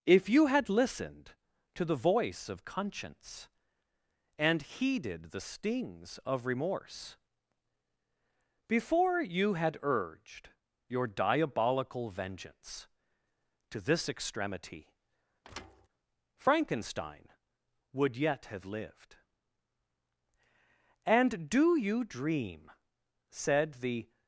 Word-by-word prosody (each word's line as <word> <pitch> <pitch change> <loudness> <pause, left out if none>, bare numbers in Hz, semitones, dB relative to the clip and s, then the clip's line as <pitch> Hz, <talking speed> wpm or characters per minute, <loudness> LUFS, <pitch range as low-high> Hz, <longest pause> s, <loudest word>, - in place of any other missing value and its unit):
If 185 +2 +8
you 295 +8 +8
had 285 -1 +4
listened 195 - -1 0.4
to 180 - -2
the 165 -6 -1
voice - - +2
of - - -10
conscience, 190 - -8 0.9
and 160 0 +3
heeded 245 - -3
the 90 +4 -9
stings 95 - -6
of 130 -1 -3
remorse, 150 +10 -4 1.5
before 340 +10 +3
you 200 - +1
had 160 -3 -1
urged 145 - -3 0.4
your 125 0 -1
diabolical 125 0 0
vengeance 95 -2 -10 0.8
to - - -8
this - - +1
extremity, - - -7 1.4
Frankenstein 295 +3 0 0.7
would 135 -3 +1
yet 150 -1 0
have 100 -4 -11
lived. 105 -3 -11 1.9
"And 225 -7 +4
do 315 - +6
you 230 -4 +1
dream?" 120 - -4 0.6
said 150 +1 +1
the 120 -2 -4
155 Hz, 90 wpm, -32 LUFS, -, 1.9 s, If